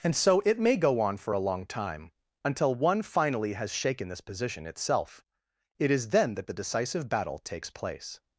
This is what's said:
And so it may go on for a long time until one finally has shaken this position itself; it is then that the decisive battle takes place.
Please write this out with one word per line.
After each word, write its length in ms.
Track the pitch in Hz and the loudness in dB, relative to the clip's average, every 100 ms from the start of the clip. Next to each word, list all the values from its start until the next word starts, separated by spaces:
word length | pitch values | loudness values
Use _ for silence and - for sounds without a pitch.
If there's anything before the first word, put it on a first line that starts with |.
And 120 | 170 | 2
so 240 | - - 185 | 4 6 6
it 160 | 202 220 | 4 4
may 200 | 226 247 | 4 4
go 220 | 156 120 | 4 4
on 180 | 104 101 | 2 0
for 160 | - | -2
a 80 | 101 | 0
long 260 | 95 92 92 | 0 -2 -4
time 460 | 120 101 78 80 _ _ _ | -6 -6 -6 -12 _ _ _
until 300 | 143 143 147 | -4 2 2
one 280 | 123 156 208 | 4 2 2
finally 500 | 214 180 151 123 107 | 0 0 2 0 -2
has 180 | 101 104 | -2 -4
shaken 360 | - 135 131 92 | -2 -2 -2 -6
this 120 | 90 | -8
position 440 | - 95 120 - 80 | -10 -6 -6 -6 -12
itself; 580 | - - 123 76 - _ _ _ _ _ _ | -8 -2 -2 -2 -12 _ _ _ _ _ _
it 120 | 143 | 2
is 180 | 139 113 | 2 2
then 280 | 196 156 95 | 2 2 -2
that 100 | - | -6
the 80 | |
decisive 560 | 92 98 113 120 175 135 | -6 -4 -2 -2 -4 -2
battle 280 | 107 85 73 | -2 -2 -8
takes 320 | - 85 - | -10 -10 -12
place. 500 | - 95 71 - - _ | -8 -8 -8 -14 -16 _